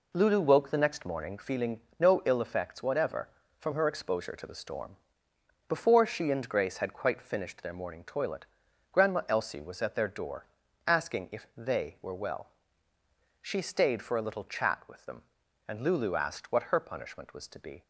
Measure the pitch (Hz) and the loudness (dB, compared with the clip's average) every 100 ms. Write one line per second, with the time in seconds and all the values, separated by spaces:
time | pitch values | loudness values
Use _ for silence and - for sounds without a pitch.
0 | _ 175 214 202 147 139 139 151 147 - | _ 2 4 4 8 6 6 2 2 0
1 | 92 82 78 101 - 131 120 113 _ _ | -6 -6 -6 -10 -4 -2 -2 -4 _ _
2 | 175 190 - 127 110 - 90 - 123 139 | 6 6 2 0 0 -2 -4 -4 -2 0
3 | 156 - - _ _ _ 160 143 156 151 | 0 -4 -8 _ _ _ -4 0 0 -2
4 | - 90 - - - - - 69 57 95 | -4 -4 -4 -10 -12 -12 -10 -10 -10 -16
5 | _ _ _ _ _ _ _ 156 - 233 | _ _ _ _ _ _ _ 0 6 6
6 | 220 - 160 139 - 104 95 - 98 - | 6 0 0 0 0 0 0 -2 -6 0
7 | 127 - - 107 90 - 85 87 87 82 | 0 0 -6 -6 -6 -8 -10 -8 -10 -10
8 | 82 147 117 71 - _ _ _ _ - | -10 -6 -4 -6 -14 _ _ _ _ 4
9 | 196 185 - 110 - 73 78 92 107 - | 4 2 0 0 0 -10 -10 -4 -2 0
10 | 104 - 78 67 - _ _ _ - 170 | -2 -2 -8 -8 -12 _ _ _ 0 2
11 | - 104 92 107 - - 117 117 78 - | 0 -6 -6 -12 -14 -10 -2 -2 -2 -8
12 | 92 92 101 69 - _ _ _ _ _ | -10 -6 -6 -6 -10 _ _ _ _ _
13 | _ _ _ _ - 196 - - 160 113 | _ _ _ _ -6 -6 -4 2 2 2
14 | - 117 110 107 98 - 117 - - - | -2 -2 -2 -6 -8 -2 0 0 -8 -18
15 | - 62 _ _ _ _ - 107 139 175 | -14 -14 _ _ _ _ -10 -4 0 0
16 | 110 82 73 - - 120 - 170 - 78 | 0 0 -2 -6 -2 -2 0 -2 -2 -12
17 | - - 69 71 - - 73 69 | -10 -14 -14 -14 -14 -14 -14 -14